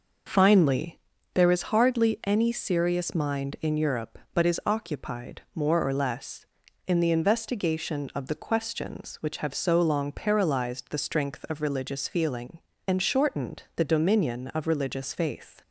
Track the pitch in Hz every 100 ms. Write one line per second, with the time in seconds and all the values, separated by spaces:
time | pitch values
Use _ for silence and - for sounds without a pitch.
0 | _ _ - - 190 202 147 127 135 -
1 | _ _ _ - 175 180 - 220 254 240
2 | 226 - - 208 233 233 - 170 175 175
3 | 175 165 147 139 139 - 156 151 151 123
4 | 113 - - - 170 170 - 220 - 143
5 | - 120 120 - _ - 147 165 147 135
6 | 135 120 - - _ _ _ _ - 175
7 | 170 165 170 233 - 220 165 160 - 143
8 | 139 143 135 160 - 226 - - - -
9 | - - 156 - 147 - - 170 165 147
10 | 143 - 208 214 175 131 123 123 _ 147
11 | - 160 143 - - 151 147 139 127 135
12 | - 170 156 123 120 - _ _ - 185
13 | - 262 294 - 123 156 - - 151 156
14 | 165 220 143 120 131 160 160 151 135 135
15 | 131 - 160 - - - _